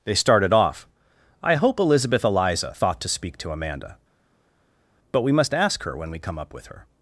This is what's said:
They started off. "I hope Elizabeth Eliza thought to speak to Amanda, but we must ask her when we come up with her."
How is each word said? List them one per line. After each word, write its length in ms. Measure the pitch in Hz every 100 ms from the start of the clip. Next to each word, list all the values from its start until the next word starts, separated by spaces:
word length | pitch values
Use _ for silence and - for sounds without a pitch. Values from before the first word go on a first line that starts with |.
They 120 | -
started 360 | 101 - 110 98
off. 360 | 110 87 - - _ _ _ _ _
"I 120 | -
hope 240 | 151 254 254
Elizabeth 440 | 180 147 123 123
Eliza 500 | 113 95 92 87 69
thought 280 | - 98 87
to 80 | 95
speak 280 | - 90 -
to 120 | 87
Amanda, 460 | 78 78 71 - - _ _ _ _ _ _ _ _ _ _ _
but 120 | 131
we 100 | 127
must 220 | 151 139
ask 300 | 151 202 -
her 120 | - 67
when 140 | 80
we 80 | 80
come 200 | 95 78
up 140 | 76
with 140 | 62 -
her." 180 | - - _